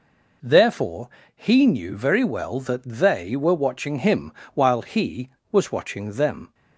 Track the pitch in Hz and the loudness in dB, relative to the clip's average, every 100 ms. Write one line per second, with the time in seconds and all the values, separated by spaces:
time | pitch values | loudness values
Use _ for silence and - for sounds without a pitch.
0 | _ _ _ _ 127 156 226 - 104 85 | _ _ _ _ 4 6 6 0 -6 -6
1 | 123 - _ _ - 254 277 127 87 101 | -12 -18 _ _ 2 6 6 2 -4 -4
2 | 131 208 233 104 82 123 131 127 127 113 | 0 0 0 -4 -6 -6 -4 -6 -6 0
3 | 190 117 87 135 156 175 139 - 143 143 | 2 2 -4 -2 0 0 -2 -4 -6 0
4 | 196 151 - - - - 131 120 - 220 | 0 0 -4 -18 -8 0 2 2 -2 -2
5 | 160 - 127 _ _ 202 - 98 - 101 | -2 -6 -12 _ _ 0 0 -6 -8 -10
6 | 104 107 147 71 82 _ _ | -8 -2 -2 -2 -16 _ _